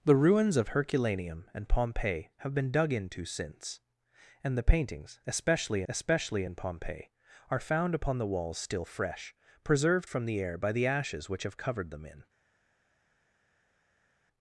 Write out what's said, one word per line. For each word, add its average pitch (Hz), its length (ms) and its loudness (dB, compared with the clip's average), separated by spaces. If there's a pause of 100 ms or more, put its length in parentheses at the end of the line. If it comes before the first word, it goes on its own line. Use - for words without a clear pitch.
The 147 120 8
ruins 190 420 6
of 110 120 2
Herculaneum 98 840 -2
and 104 160 -8
Pompeii 113 680 2
have 139 180 -6
been 135 160 0
dug 151 200 2
into 95 320 -4
since; - 580 -10 (600)
and 131 140 -2
the 120 60 -2
paintings, 120 640 4
especially 107 600 0
especially 110 560 -2
in 87 100 -6
Pompeii, 85 560 -8 (400)
are 131 80 0
found 165 360 0
upon 135 240 0
the 110 80 0
walls 85 320 -2
still 87 260 -4
fresh, - 500 -6 (300)
preserved 160 440 2
from 120 200 -4
the 113 120 0
air 87 200 -2
by 101 140 0
the 120 140 0
ashes 135 440 -4
which - 140 -4
have 101 120 -6
covered 104 340 -6
them 76 140 -12
in. 76 200 -18 (2250)